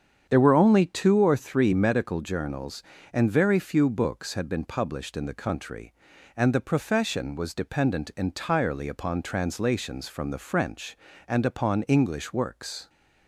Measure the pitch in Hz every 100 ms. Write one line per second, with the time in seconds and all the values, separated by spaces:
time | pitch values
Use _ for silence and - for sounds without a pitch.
0 | _ _ _ 131 139 139 214 208 175 -
1 | 190 208 196 143 - 131 120 95 107 117
2 | - 85 76 90 73 67 67 - - -
3 | - 120 117 117 196 196 - 151 143 107
4 | 90 - - 104 78 82 80 - 95 71
5 | - - 71 69 107 82 - 58 57 _
6 | _ - - - 123 123 - 160 - 220
7 | 220 - 67 73 85 - - - 135 87
8 | 76 - 95 - - 165 104 69 71 69
9 | 90 87 - 98 87 - 117 123 - 65
10 | - - 71 69 - 185 82 55 - -
11 | - - - 120 120 - 110 101 107 139
12 | 113 73 - 120 120 - - - - _
13 | _ _